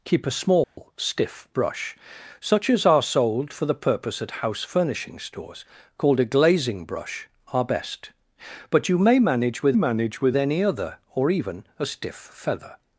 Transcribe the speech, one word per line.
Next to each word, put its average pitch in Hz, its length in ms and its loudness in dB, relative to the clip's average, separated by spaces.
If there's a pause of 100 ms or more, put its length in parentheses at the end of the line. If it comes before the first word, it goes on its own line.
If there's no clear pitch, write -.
Keep 143 220 0
a 135 60 -2
small - 640 0
stiff - 560 -6
brush; - 420 -4 (440)
such - 320 0
as 220 160 4
are 151 160 6
sold 123 500 0
for 151 140 -4
the 147 100 0
purpose 113 420 -2
at - 220 -8
house 113 220 -4
furnishing 143 560 -4
stores, - 440 -14 (360)
called 139 200 4
a 127 60 4
glazing 135 600 2
brush, - 440 -10 (240)
are 127 120 2
best; - 440 -6 (640)
but - 180 2
you 180 80 2
may 226 220 6
manage 123 420 2
with 139 160 4
manage 117 440 0
with 131 180 2
any 143 260 0
other 107 360 -4 (180)
or 135 160 0
even 98 340 -4 (140)
a 143 60 -2
stiff - 300 -10
feather. - 600 -10 (220)